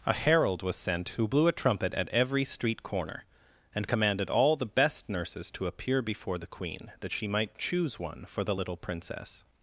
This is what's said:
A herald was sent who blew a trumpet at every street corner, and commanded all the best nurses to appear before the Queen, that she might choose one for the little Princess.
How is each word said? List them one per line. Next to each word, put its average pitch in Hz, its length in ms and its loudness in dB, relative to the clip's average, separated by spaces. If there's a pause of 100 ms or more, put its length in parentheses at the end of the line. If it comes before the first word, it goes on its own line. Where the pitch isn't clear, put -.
A 113 80 4
herald 123 500 4
was 92 120 0
sent 87 340 -2
who 113 180 0
blew 143 200 4
a 170 40 6
trumpet 104 420 2
at - 160 0
every 131 340 2
street - 380 -2
corner, 87 440 -4 (500)
and 104 120 -2
commanded 104 420 2
all 135 260 4
the 135 100 -2
best 135 440 2
nurses 87 420 -4
to - 160 -4
appear 131 340 -2
before 104 360 -4
the - 100 -8
Queen, 92 440 -8 (100)
that 95 100 -6
she - 160 -4
might 104 300 0
choose 175 420 -2
one 85 280 -8
for - 160 -4
the 95 120 0
little 92 240 -2
Princess. - 680 -8 (180)